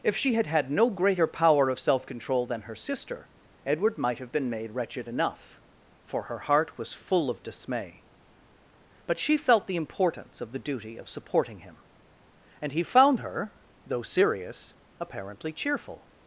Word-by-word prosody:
If 210 - +2
she 265 -4 +4
had 225 -1 +2
had 155 -4 +1
no 225 - +4
greater 190 -4 +2
power 155 -5 +5
of 130 - -1
self 130 -3 +2
control 125 +2 -2
than 120 -3 -5
her 110 +2 -11
sister, - - -1 0.4
Edward 195 +11 +1
might 120 -1 -1
have 125 -2 -12
been 140 -4 -1
made 110 -2 -6
wretched - - -6
enough, - - -4 0.4
for - - -5
her - - -8
heart 145 0 +2
was 115 -1 -3
full 170 -8 0
of 115 - -7
dismay: - - -3 1.0
but 170 -1 0
she 300 - +5
felt 250 -8 +4
the 190 - -4
importance 170 +2 -2
of 120 -1 -8
the 135 - -6
duty 115 -6 -6
of - - -12
supporting - - -1
him, - - -20 0.8
and 150 - -4
he 165 +5 -1
found 260 - +7
her, 210 - -6 0.3
though 120 - -3
serious, 115 - +2 0.2
apparently 105 +11 -8
cheerful. 285 - -4
150 Hz, 170 wpm, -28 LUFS, 125-190 Hz, 1.0 s, found